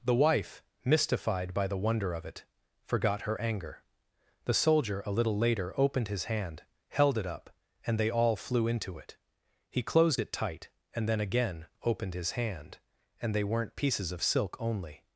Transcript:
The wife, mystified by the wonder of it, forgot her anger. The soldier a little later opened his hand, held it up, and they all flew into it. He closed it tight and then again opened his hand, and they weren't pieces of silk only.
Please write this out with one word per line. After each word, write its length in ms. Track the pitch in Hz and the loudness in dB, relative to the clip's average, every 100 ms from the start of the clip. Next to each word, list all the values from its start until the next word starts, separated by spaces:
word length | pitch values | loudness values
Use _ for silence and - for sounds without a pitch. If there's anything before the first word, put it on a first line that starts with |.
The 120 | 120 | 2
wife, 480 | 120 151 131 92 - _ _ | 4 4 2 -2 -12 _ _
mystified 680 | 123 151 - 110 - 95 90 | 2 2 4 0 0 -2 -2
by 140 | 92 98 | -2 0
the 100 | 95 | 0
wonder 360 | 107 113 95 | 0 0 0
of 120 | 82 | -4
it, 180 | 87 - - _ _ _ | -8 -12 -18 _ _ _
forgot 380 | - 113 104 101 | -2 2 2 0
her 160 | - 113 | -4 -2
anger. 440 | 113 107 80 - _ _ _ _ _ _ | -2 -2 -6 -12 _ _ _ _ _ _
The 80 | - | -2
soldier 500 | 113 - 156 110 101 | 2 4 2 2 -4
a 60 | 104 | -2
little 260 | 101 113 104 | 0 0 2
later 360 | 117 110 92 - | 2 0 -2 0
opened 280 | 139 131 107 | 2 2 -2
his 180 | 101 | -4
hand, 380 | - 110 92 80 - _ _ | -2 -4 -4 -8 -16 _ _
held 280 | - 143 113 | 2 2 2
it 80 | |
up, 260 | 92 82 - _ _ _ | -4 -6 -12 _ _ _
and 140 | - 110 | -2 0
they 100 | 110 | 2
all 260 | 117 117 | 2 2
flew 320 | 110 - 120 113 | 0 0 0 2
into 300 | 117 - 82 | 0 -4 -8
it. 200 | - - _ _ _ _ _ | -14 -20 _ _ _ _ _
He 120 | 131 | -4
closed 400 | - 165 165 127 | 2 4 6 2
it 120 | 107 | -2
tight 380 | - 101 82 - _ _ | -2 -4 -4 -14 _ _
and 120 | - 110 | -4 0
then 140 | 110 | 0
again 460 | 101 117 113 82 80 _ | 0 0 0 -4 -12 _
opened 320 | 120 107 95 | -2 -2 -4
his 160 | 90 85 | -4 -4
hand, 480 | - 117 82 76 - _ _ _ _ | -2 -4 -4 -12 -18 _ _ _ _
and 140 | 113 | -2
they 80 | 107 | 0
weren't 320 | 101 113 113 | 0 0 -2
pieces 360 | - 139 - 85 | -2 -2 0 -4
of 120 | 87 | -2
silk 340 | - 135 101 - | 0 0 0 -2
only. 440 | 113 107 82 76 _ | -2 -2 -4 -10 _